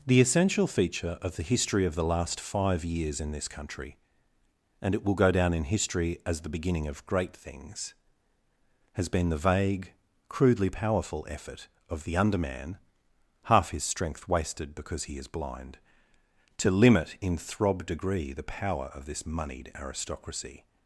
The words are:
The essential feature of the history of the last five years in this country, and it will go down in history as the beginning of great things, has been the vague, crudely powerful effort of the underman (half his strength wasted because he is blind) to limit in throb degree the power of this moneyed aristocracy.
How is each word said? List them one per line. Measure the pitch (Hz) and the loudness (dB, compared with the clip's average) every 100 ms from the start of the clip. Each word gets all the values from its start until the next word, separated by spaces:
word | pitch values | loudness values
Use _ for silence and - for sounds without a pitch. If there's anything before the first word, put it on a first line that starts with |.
The | - 127 | 6 6
essential | 127 170 190 208 | 8 6 4 4
feature | 190 - 87 - 107 87 | 2 2 2 0 -6 -4
of | 95 | -6
the | - | -6
history | 80 120 - 104 | 0 0 2 2
of | 92 | 2
the | 80 | 2
last | 82 85 85 - | 2 2 0 -4
five | - 104 98 90 | -4 0 2 2
years | 82 82 78 73 | 0 -2 -2 -4
in | 76 | -6
this | 73 - | -6 -8
country, | - 73 - 69 - _ _ _ _ _ _ _ _ | -10 -12 -12 -12 -14 _ _ _ _ _ _ _ _
and | 101 | -2
it | 95 | 0
will | 101 | 0
go | 95 95 | 4 6
down | 90 87 | 6 4
in | 85 76 | 2 0
history | 104 - 92 85 85 - | -2 0 -2 -2 -2 -4
as | 80 | -4
the | 80 | -4
beginning | 80 87 85 76 | -4 -2 -2 -4
of | 73 - | -8 -2
great | 95 90 - | -2 -2 -8
things, | - 65 - - - _ _ _ _ _ _ _ _ _ _ | -18 -16 -16 -14 -14 _ _ _ _ _ _ _ _ _ _
has | - 85 | -6 -2
been | 92 87 | 2 2
the | 78 | 2
vague, | 90 92 98 95 95 _ _ _ _ | 2 2 2 -2 -8 _ _ _ _
crudely | - 135 117 95 | 4 4 6 0
powerful | - 110 107 - 78 - | 0 0 0 -2 -8 -8
effort | 78 - 64 - _ _ | -12 -12 -16 -18 _ _
of | 80 87 | -8 -2
the | 85 | 2
underman | 104 95 73 64 69 98 _ _ _ _ _ _ | 2 2 -2 -6 -12 -14 _ _ _ _ _ _
(half | - 110 87 | 4 4 4
his | 73 | -6
strength | - - 85 - - | -6 -4 -4 -6 0
wasted | 87 78 - 73 | 0 0 -8 -10
because | 76 - 80 | -10 -8 -8
he | - 71 | -8 -10
is | 65 | -10
blind) | 82 71 62 65 - _ _ _ _ _ _ _ - | -8 -8 -10 -14 -18 _ _ _ _ _ _ _ 0
to | 104 | 2
limit | 95 123 98 73 - | 8 8 8 4 -6
in | 95 | -4
throb | 82 - - 101 92 85 | -4 -6 0 0 0 -4
degree | 80 95 98 71 | -6 -2 -4 -4
the | 67 - | -8 -10
power | - 101 76 67 | -6 -4 -4 -6
of | 71 73 | -12 -12
this | 73 | -10
moneyed | 76 80 76 64 - | -6 -6 -6 -10 -14
aristocracy. | - 69 - - 76 - - - 71 _ _ | -12 -10 -10 -8 -10 -10 -12 -12 -16 _ _